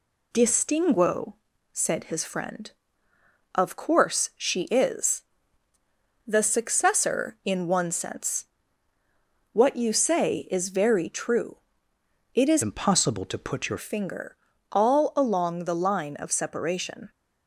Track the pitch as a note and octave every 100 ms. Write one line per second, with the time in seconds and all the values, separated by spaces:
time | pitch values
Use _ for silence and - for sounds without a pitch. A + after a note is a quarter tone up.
0 | _ _ _ A3 A#3 - - D4+ F4 F#3
1 | E3+ E3+ - - _ _ _ - - D#3+
2 | - D#3+ - E3 - - G#3+ _ _ _
3 | _ _ _ _ _ - F#3 - - D#4+
4 | E3 - - _ - F#3 E3+ F3+ - -
5 | - - _ _ _ _ _ _ _ _
6 | _ _ - G#3+ G#3+ A#3+ A3+ - F4+ G#4+
7 | - - - - G3 F#3+ E3+ F3+ F3 -
8 | - - - - - _ _ _ _ _
9 | _ _ _ _ _ F#3+ C4+ A#3+ A#3 G#3+
10 | - D#4+ F3 D3+ - F#3 F#3+ F#3 G#3+ G#3
11 | G3+ - - A#3+ - - _ _ _ _
12 | _ _ _ - F#3 G#3+ G#2+ - - F3+
13 | - G#2 F#2+ - - B2+ - G2+ - G#3+
14 | F3+ - - _ _ _ _ G3+ A3 C#4+
15 | D4+ - C4 F#3 F3 E3+ F3 E3+ F#3 G3
16 | D3 C#3+ D#3 - D#3 - D3+ F3+ - -
17 | - _ _ _